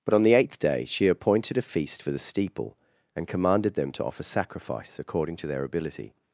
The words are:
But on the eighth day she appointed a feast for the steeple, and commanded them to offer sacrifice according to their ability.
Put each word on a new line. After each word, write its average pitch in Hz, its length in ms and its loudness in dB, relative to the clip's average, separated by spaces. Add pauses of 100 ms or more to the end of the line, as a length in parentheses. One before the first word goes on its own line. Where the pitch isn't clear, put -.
But 107 80 2
on 107 100 6
the 110 100 8
eighth - 260 4
day 65 260 2
she 98 220 2
appointed 104 500 2
a 127 40 2
feast - 400 -4
for 73 100 -4
the 69 80 -4
steeple, - 580 -4 (380)
and 82 120 -6
commanded 98 480 2
them 69 160 -2
to - 140 -4
offer - 180 -8
sacrifice - 720 -6
according 82 400 -4
to 78 120 -10
their 69 160 -4
ability. 71 500 -6 (200)